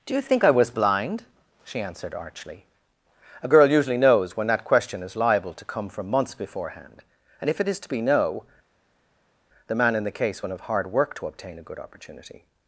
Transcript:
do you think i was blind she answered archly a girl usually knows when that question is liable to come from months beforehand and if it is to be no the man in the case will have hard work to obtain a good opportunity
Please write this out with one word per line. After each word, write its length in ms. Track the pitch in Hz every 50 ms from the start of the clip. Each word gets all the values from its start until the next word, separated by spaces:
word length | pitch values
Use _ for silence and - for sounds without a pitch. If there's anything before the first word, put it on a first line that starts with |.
| _
do 80 | - 254
you 60 | 277
think 220 | - - 269 247 220
i 80 | 165
was 200 | 135 123 120 123
blind 540 | - 117 107 101 98 98 107 147 208 226 - _ _ _ _ _ _ _ _
she 160 | - - 123
answered 340 | 104 92 85 - - 85 90
archly 520 | 85 82 80 _ - - 80 80 92 _ _ _ _ _ _ _ _ _ _ _ _ _ - - - -
a 40 |
girl 220 | 131 151 156 147 139
usually 280 | 147 151 135 127 123
knows 380 | 123 131 135 120 104 92 90 -
when 120 | - 107
that 180 | 110 113 107 -
question 380 | - 135 120 - - - 95 90
is 120 | 92 -
liable 380 | 110 113 117 107 101 90 92 82
to 120 | - -
come 240 | - - 113 104 95
from 200 | - - 95 95
months 260 | 120 135 131 - -
beforehand 680 | - 101 - - 98 87 80 - 85 69 - - - _ _ _ _ _ _ _ _
and 100 | - 139
if 120 | 160 -
it 60 | 196
is 120 | 196 190 -
to 80 | - -
be 120 | - 113
no 440 | 113 127 143 127 95 80 90 120 - _ _ _ _ _ _ _ _ _ _ _ _ _ _ _ _ _ _ _ _ _ _ _ _
the 80 | - 113
man 200 | 113 123 117 113
in 80 | 110 104
the 80 | 104
case 320 | - - 127 107 92 -
will 80 | - 92
have 120 | 95 87
hard 280 | - - 113 101 92 92
work 240 | 98 131 147 - -
to 120 | - 95
obtain 320 | 78 - - - 92 82 82
a 40 |
good 160 | 87 - 82 -
opportunity 680 | - - - - - - 76 67 - - - - _ _ _ _ _